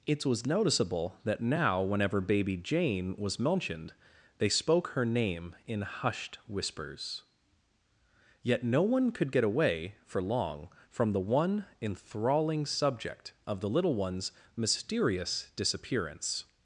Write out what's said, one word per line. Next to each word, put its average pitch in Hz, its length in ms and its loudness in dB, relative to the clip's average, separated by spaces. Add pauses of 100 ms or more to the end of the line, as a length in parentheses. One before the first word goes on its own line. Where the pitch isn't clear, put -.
It 147 180 0
was 120 220 2
noticeable 110 760 2
that 107 160 0
now, 117 420 2
whenever 101 380 2
baby 98 360 2
Jane 95 600 0
was 101 200 -4
mentioned, 85 560 -2 (460)
they 104 100 4
spoke 170 400 2
her 127 160 0
name 95 500 -2 (120)
in 107 160 -4
hushed - 640 -6
whispers; 80 760 -8 (1160)
yet 120 220 2
no 120 180 2
one 247 300 2
could 156 200 -2
get 127 120 4
away, 101 600 0
for - 180 -4
long, 90 520 -2 (160)
from 113 220 2
the 98 80 4
one 160 480 2 (160)
enthralling 143 840 0
subject - 680 -4 (120)
of 101 140 -4
the 101 100 0
little 165 240 2
one's 92 380 -2 (240)
mysterious 113 1000 -2
disappearance. - 960 -4 (140)